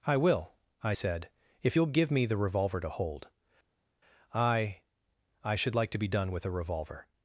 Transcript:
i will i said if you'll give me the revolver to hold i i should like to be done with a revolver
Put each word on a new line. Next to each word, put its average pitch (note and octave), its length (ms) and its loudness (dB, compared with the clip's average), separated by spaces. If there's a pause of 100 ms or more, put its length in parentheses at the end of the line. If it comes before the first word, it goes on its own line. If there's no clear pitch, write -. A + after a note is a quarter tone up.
i C#3+ 100 2
will C3+ 340 2 (320)
i G#2+ 100 0
said F2 400 -2 (320)
if C3 160 2
you'll E3 100 4
give D3+ 260 2
me C3 140 4
the A2 120 0
revolver G2 420 0
to E2 100 -4
hold D#2 400 -6 (1040)
i A2+ 480 0 (600)
i G#2+ 120 0
should G#2+ 200 0
like A2+ 180 2
to A2 60 -4
be G#2 100 0
done F#2+ 240 0
with F2+ 120 -4
a G2 60 -2
revolver E2 560 -6 (180)